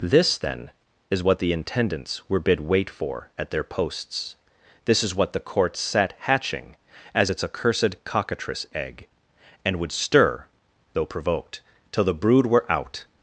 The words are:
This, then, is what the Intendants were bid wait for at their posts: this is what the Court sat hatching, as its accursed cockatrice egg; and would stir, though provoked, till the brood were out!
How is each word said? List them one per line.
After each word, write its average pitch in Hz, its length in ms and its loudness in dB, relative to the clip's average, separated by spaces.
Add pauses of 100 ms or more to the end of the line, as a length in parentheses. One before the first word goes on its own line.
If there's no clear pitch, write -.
This, 135 320 4
then, 64 360 -8 (400)
is 95 100 0
what 92 160 4
the 87 160 0
Intendants 82 720 -4
were 95 120 0
bid 85 200 2
wait 92 300 0
for 67 480 -8
at - 140 -6
their 78 120 -2
posts: - 720 -6 (500)
this - 180 4
is 92 100 -4
what 92 200 0
the - 60 -2
Court - 380 -2
sat - 440 0
hatching, - 540 -4 (380)
as 104 160 2
its 92 160 -2
accursed 107 640 -2
cockatrice - 680 -4
egg; 65 360 -8 (560)
and 95 120 0
would 82 140 -2
stir, 80 540 2 (480)
though 80 120 0
provoked, 80 560 -4 (300)
till 101 140 0
the 90 80 2
brood 113 320 4
were 117 260 4
out! - 360 -4 (160)